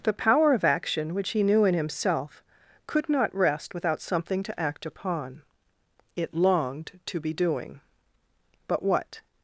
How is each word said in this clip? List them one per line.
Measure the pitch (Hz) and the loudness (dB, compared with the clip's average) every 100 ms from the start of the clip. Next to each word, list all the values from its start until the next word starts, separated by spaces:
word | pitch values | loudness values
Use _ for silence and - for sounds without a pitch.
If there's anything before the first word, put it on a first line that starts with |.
The | - | -2
power | 208 - 269 311 | 0 4 6 6
of | 233 | 4
action | 156 151 - - 156 | 2 0 -2 -4 -2
which | 185 196 | -4 -2
he | 220 | 0
knew | 196 214 | 4 4
in | 208 | 4
himself | 175 151 - 202 156 147 - _ _ _ _ - | 2 -2 -2 -2 -2 -4 -14 _ _ _ _ -4
could | 302 294 | -4 0
not | 294 233 | 0 0
rest | 196 175 147 - | 2 2 0 -8
without | 175 175 - | -4 -2 -2
something | - 175 - 190 | -2 -2 0 -4
to | 190 - | -4 -4
act | 156 - 160 | -4 -4 -12
upon. | - 190 170 131 139 _ _ _ _ _ _ _ - | -8 -4 -4 -6 -12 _ _ _ _ _ _ _ -6
It | 165 | -4
longed | 160 190 180 127 139 160 185 - | 2 4 4 0 -4 -12 -12 -8
to | 170 | -6
be | 156 | -4
doing. | 156 180 135 - 139 _ _ _ _ _ _ _ _ - | 0 0 0 -4 -14 _ _ _ _ _ _ _ _ -4
But | 180 | -2
what? | 196 175 - - _ _ | 2 0 -2 -18 _ _